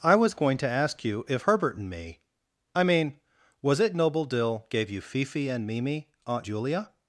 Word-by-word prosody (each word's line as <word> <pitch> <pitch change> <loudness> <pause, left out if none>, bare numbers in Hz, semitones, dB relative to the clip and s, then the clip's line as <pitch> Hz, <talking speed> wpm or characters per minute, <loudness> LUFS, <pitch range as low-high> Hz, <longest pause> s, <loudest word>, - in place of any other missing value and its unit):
"I 170 +5 +9
was 225 +1 +5
going 135 -3 +2
to 140 +1 -1
ask 150 +4 0
you 115 -1 -3
if 130 -2 -1
Herbert 205 +1 +3
and 100 -3 -8
me 85 -1 -12 0.6
I 180 - +5
mean: 160 -5 +3 0.4
Was 140 +6 +3
it 220 -5 +3
Noble 160 -1 +2
Dill 115 -3 -1
gave 110 -3 -1
you 95 -1 -6
Fifi 135 +1 -3
and 120 -4 -3
Mimi, 140 +7 -4 0.2
Aunt 120 -2 -3
Julia?" 130 - -3
135 Hz, 195 wpm, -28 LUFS, 115-160 Hz, 0.6 s, I